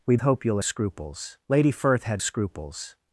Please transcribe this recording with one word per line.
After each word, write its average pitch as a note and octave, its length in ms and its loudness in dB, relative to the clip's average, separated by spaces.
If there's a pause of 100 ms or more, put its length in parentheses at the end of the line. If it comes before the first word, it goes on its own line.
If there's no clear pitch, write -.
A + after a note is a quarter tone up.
We B2 160 6
hope C3+ 240 2
you'll G#2+ 140 2
scruples." - 760 -6 (120)
Lady C#3+ 220 4
Firth C3 340 0
had G#2+ 180 -2
scruples. - 800 -6 (180)